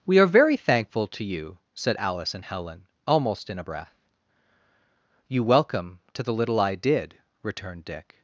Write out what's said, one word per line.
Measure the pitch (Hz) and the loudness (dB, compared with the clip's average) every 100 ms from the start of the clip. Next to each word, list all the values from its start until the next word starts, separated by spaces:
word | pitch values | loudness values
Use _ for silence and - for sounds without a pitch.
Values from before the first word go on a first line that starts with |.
"We | - 190 | 6 6
are | |
very | 190 202 311 285 | 8 6 6 2
thankful | - 120 113 113 104 | 2 2 0 -2 -4
to | - | -4
you," | 104 85 78 87 _ | -6 -6 -8 -14 _
said | - 127 110 | -6 -4 -2
Alice | 98 90 85 | -4 -4 -6
and | 95 | -10
Helen, | 92 92 85 82 _ _ - | -10 -8 -8 -14 _ _ 0
almost | 156 127 98 - | 2 2 -4 -8
in | 92 | -10
a | |
breath. | 85 78 78 _ _ _ _ _ _ _ _ _ _ _ _ _ _ | -8 -10 -12 _ _ _ _ _ _ _ _ _ _ _ _ _ _
"You | 127 | -2
welcome | 113 131 156 98 87 90 _ | 4 4 4 -6 -8 -16 _
to | - | -8
the | 123 | -4
little | 113 117 113 | -2 0 0
I | 98 | 0
did," | 95 127 143 78 - _ _ | 0 0 0 -2 -16 _ _
returned | 107 - 95 87 | -10 -10 -12 -14
Dick. | 82 78 _ _ | -12 -14 _ _